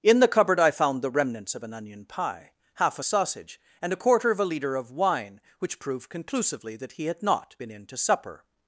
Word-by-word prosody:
In 225 +3 +8
the 250 - +9
cupboard 190 -5 +4
I 160 -2 +7
found 135 -2 0
the 135 - -1
remnants 120 -9 -1
of - - -11
an 115 -1 -11
onion 105 -2 -14
pie, - - -6 0.2
half - - +1
a - - -7
sausage, - - -1 0.2
and 175 +2 -2
a 185 - -11
quarter 240 -1 +5
of 215 - +1
a 205 - +2
litre 145 -7 -3
of 125 -2 -6
wine, 130 - -1 0.2
which 180 - -6
proved 130 -3 -7
conclusively 170 - -3
that 130 +2 -12
he 155 - -7
had 170 +1 -4
not 205 - 0
been 120 -3 -11
in 105 -2 -16
to - - -14
supper. - - 0
145 Hz, 230 wpm, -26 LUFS, 115-185 Hz, 0.2 s, the